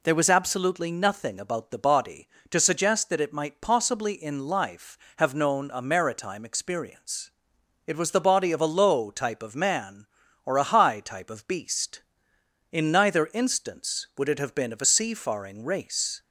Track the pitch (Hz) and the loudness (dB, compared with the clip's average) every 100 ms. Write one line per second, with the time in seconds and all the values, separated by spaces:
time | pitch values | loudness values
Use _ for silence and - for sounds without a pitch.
0 | - 160 170 185 180 196 185 180 170 170 | 2 2 6 4 4 -2 -2 -2 -6 0
1 | 202 196 131 95 101 113 - 117 139 143 | 0 0 -8 -8 -4 -6 -4 -2 4 4
2 | 95 78 - _ _ 170 - 175 196 220 | 2 -14 -20 _ _ 2 2 2 2 2
3 | - 160 143 147 147 _ - 240 - 226 | -2 -2 -2 -4 -8 _ 0 0 2 -2
4 | 214 202 151 143 135 190 160 - - - | -4 -4 -6 -6 -2 -2 -2 -6 -20 -20
5 | - - 156 143 147 139 139 123 127 170 | -20 0 0 2 0 0 -4 -8 0 2
6 | 156 113 107 101 113 - - 175 110 - | 2 -2 -10 -12 -8 -8 -6 -6 -8 -14
7 | - - - _ _ _ _ _ - 151 | -12 -12 -12 _ _ _ _ _ -8 -4
8 | 170 190 175 190 185 156 160 165 202 143 | 0 2 4 4 2 0 0 4 4 4
9 | 104 - 123 113 110 120 196 160 98 101 | 0 -4 -4 -4 -10 -2 0 0 -6 -16
10 | 104 _ _ _ - 135 139 220 170 107 | -20 _ _ _ 0 2 6 6 6 2
11 | - 98 92 107 - 135 107 - - - | -10 -12 -10 -14 -6 -6 -4 -6 -6 -10
12 | _ _ _ _ _ _ _ 170 156 175 | _ _ _ _ _ _ _ -2 2 4
13 | 208 170 156 226 254 - - - - - | 4 2 0 0 -2 -2 -6 -10 -8 -8
14 | - - 139 143 139 - 123 110 135 - | -10 -4 -2 -2 -2 -2 -4 0 2 2
15 | 226 220 - 107 98 104 123 185 - - | 0 -4 -4 -4 -8 -10 -6 -6 -4 -6
16 | - - _ | -6 -8 _